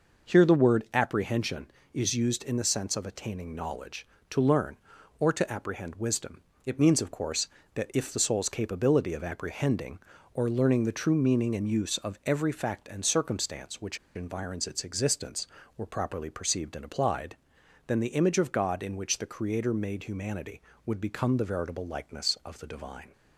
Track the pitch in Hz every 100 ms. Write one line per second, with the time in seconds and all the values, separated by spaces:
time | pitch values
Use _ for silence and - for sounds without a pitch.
0 | _ _ - 175 170 160 127 113 - 123
1 | 117 107 92 117 - 80 73 _ _ 127
2 | 113 120 117 117 - 120 113 110 95 107
3 | 98 - 110 95 82 80 82 64 - -
4 | - _ _ 139 131 151 71 - _ -
5 | - _ 151 160 - 107 - 92 87 90
6 | 117 110 - - _ _ - 131 151 156
7 | - - 80 - - - _ - 104 -
8 | - - - 107 95 - 110 90 123 147
9 | 90 78 85 78 87 - 143 107 65 82
10 | - - - - 120 120 131 123 113 -
11 | - 160 131 123 117 107 104 110 95 -
12 | 107 98 - 143 156 139 123 101 - 98
13 | 92 165 - 101 - 73 69 - 101 -
14 | _ 92 87 92 92 90 - - 87 90
15 | 139 - 67 - - - - - 101 -
16 | 90 90 78 - - 95 73 76 71 -
17 | 131 69 78 - _ _ _ _ - 117
18 | 117 147 180 180 151 110 95 90 98 98
19 | 95 - 104 - 107 110 120 110 101 98
20 | - 98 104 98 92 - _ _ - 101
21 | 101 - 127 127 98 92 87 87 90 76
22 | - 76 - - - 78 73 73 65 64
23 | 67 _ _